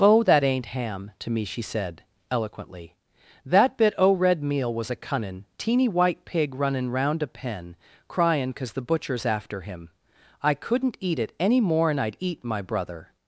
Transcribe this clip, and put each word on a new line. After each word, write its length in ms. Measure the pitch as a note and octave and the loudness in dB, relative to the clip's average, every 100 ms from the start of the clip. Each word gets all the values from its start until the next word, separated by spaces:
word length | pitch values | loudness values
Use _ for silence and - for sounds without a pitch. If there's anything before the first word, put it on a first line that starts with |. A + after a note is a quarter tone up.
"Oh, 200 | G3+ A3 | 8 6
that 200 | F#3 D3+ | 6 6
ain't 220 | C#3 C3 | 4 0
ham 460 | A#2+ B2+ A#2+ G2 G2+ _ | -2 -4 -4 -4 -8 _
to 100 | - | -2
me," 160 | A2+ | -2
she 160 | G#2 - | -2 -6
said, 400 | - A2 F#2 E2 _ _ _ | -4 -2 -4 -6 _ _ _
eloquently. 640 | B2 A2 - G2 F2+ E2+ _ _ _ _ - | -4 -4 -8 -14 -14 -16 _ _ _ _ -20
"That 320 | C3 F3+ C4 - | 2 4 4 2
bit 160 | G#3+ - | 0 4
o' 160 | F#3+ | 2
red 280 | F#3 F3+ F3 | 4 2 2
meal 320 | C#3+ C#3+ B2 | 0 0 -2
was 160 | A#2 A2 | -2 -4
a 60 | |
cunnin', 480 | B2 - C3+ G2+ F#2 - - | -6 -4 -4 -4 -8 -14 -8
teeny 320 | - B3 B3+ | 0 2 2
white 340 | F3 F3+ - | 2 2 0
pig 320 | - E3+ D3 | -4 -2 -2
runnin' 340 | C3 C#3 C3+ B2+ | -2 -2 0 -2
round 320 | B2+ C#3+ D#3 | 0 0 -2
a 60 | D3+ | -6
pen, 480 | - C3 G2 E2+ F2 _ _ _ | -6 -8 -8 -10 -16 _ _ _
cryin' 460 | - E3+ D#3 C3 | 0 2 2 -2
'cause 180 | B2 B2+ | -4 -6
the 100 | - | -6
butcher's 440 | B2 E3 - B2 | -2 -2 -2 -2
after 340 | A#2+ G#2+ - G2+ | 0 -2 -4 -10
him. 300 | F2+ F2+ E2 _ _ _ _ _ | -8 -10 -12 _ _ _ _ _
I 140 | D3 | -2
couldn't 420 | C#3+ - A#3+ B3+ - | -2 -2 -2 -2 -4
eat 180 | F#3 C#3+ | -4 -2
it, 140 | A2 _ | -4 _
any 220 | F#3+ B3+ | 2 2
more'n 400 | G3 D#3+ E3 C#3+ | 4 2 2 0
I'd 160 | A2 - | -2 -4
eat 240 | F3+ E3 | -6 -6
my 160 | A#2+ G#2+ | -4 -6
brother." 500 | F#2 G#2 F2 E2+ - _ | -2 -4 -4 -10 -14 _